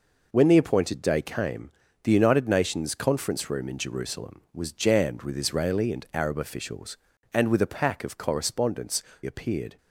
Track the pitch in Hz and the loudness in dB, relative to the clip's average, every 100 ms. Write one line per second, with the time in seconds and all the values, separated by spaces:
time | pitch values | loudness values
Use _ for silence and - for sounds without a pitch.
0 | _ _ _ 117 156 165 - 101 87 76 | _ _ _ 4 8 8 6 2 2 -2
1 | 90 78 - - 90 57 62 _ _ _ | 0 0 -2 -4 -4 -6 -12 _ _ _
2 | - 107 110 139 120 95 90 85 78 - | 4 6 6 4 2 2 2 -2 -6 -2
3 | - 139 - 71 - 71 64 65 65 64 | -2 -2 -4 -6 -6 -6 -6 -8 -6 -6
4 | 62 - - - _ 82 80 - 110 110 | -8 -10 -12 -16 _ -10 -10 -2 2 4
5 | 78 58 69 67 69 78 87 98 113 67 | 2 -4 -8 -4 -2 -2 0 0 -2 -4
6 | - 82 78 76 73 - - 50 - - | -6 -4 -2 -4 -8 -10 -10 -12 -14 -20
7 | _ _ _ 113 117 113 98 - 143 104 | _ _ _ 0 2 2 2 0 -2 -2
8 | 69 - - 76 - - 120 90 62 - | -10 -6 -4 -2 -4 -2 -2 -2 -6 -8
9 | - - 65 - - 85 55 - _ | -8 -12 -12 -8 -4 -4 -6 -14 _